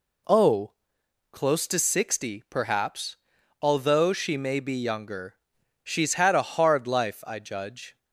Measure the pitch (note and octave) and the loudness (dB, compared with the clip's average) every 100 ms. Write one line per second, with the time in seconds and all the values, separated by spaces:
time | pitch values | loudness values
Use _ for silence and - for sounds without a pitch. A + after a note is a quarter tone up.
0 | _ _ - G#3 F#3 G#2 G#2 _ _ _ | _ _ 2 6 6 4 -4 _ _ _
1 | _ _ _ - C#3 D#3+ - F3 - F3 | _ _ _ -2 0 0 0 -2 0 0
2 | A3+ - B2 G2+ _ C3+ A#2 G#2 A2+ - | -2 -4 -4 -8 _ -6 0 0 -2 -6
3 | - - _ _ _ _ D3 C#3+ C3+ D3 | -12 -14 _ _ _ _ 0 2 4 4
4 | F3 G3 - C#3+ C3+ C#3 C3 B2+ A#2 A2 | 4 0 -4 -4 -2 -4 -4 -4 -4 -4
5 | G#2 G2 F#2 _ _ _ _ _ - - | -6 -10 -10 _ _ _ _ _ -8 -4
6 | D#3 - F#3 E3+ B2 - D#3+ D3 A#2+ B2 | -2 2 2 2 0 2 4 2 0 -2
7 | A2 - - G#2+ G#2+ G2 G2 B2 - _ | -2 -6 -12 -12 -8 -8 -8 -12 -20 _
8 | _ | _